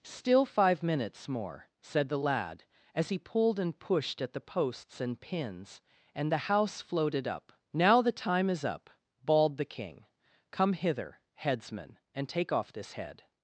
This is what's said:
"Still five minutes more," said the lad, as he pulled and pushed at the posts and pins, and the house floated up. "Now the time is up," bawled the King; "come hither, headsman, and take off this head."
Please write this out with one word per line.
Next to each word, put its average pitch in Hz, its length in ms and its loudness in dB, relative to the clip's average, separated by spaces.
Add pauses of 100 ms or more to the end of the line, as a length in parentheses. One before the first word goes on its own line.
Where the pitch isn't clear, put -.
"Still 254 440 4
five 185 340 4
minutes 147 480 -2
more," 98 400 -6 (100)
said 147 300 0
the 147 80 -2
lad, 120 460 -2 (320)
as 165 140 0
he 185 100 -4
pulled 220 400 0
and 175 180 -2
pushed - 420 -2
at 131 140 -4
the 139 80 -6
posts - 580 -4
and 123 220 -4
pins, 104 640 -8 (320)
and 147 160 -2
the 151 180 -2
house 208 320 2
floated 147 460 -2
up. 90 260 -8 (180)
"Now 196 300 6
the 233 100 2
time 190 380 0
is 156 160 -2
up," 90 240 -4 (340)
bawled 156 340 4
the 147 80 -2
King; 90 420 -12 (420)
"come 196 240 2
hither, 131 460 -4 (160)
headsman, 117 640 -6 (160)
and 139 120 -4
take 175 240 -4
off 120 220 -2
this 101 200 -10
head." 78 320 -12 (200)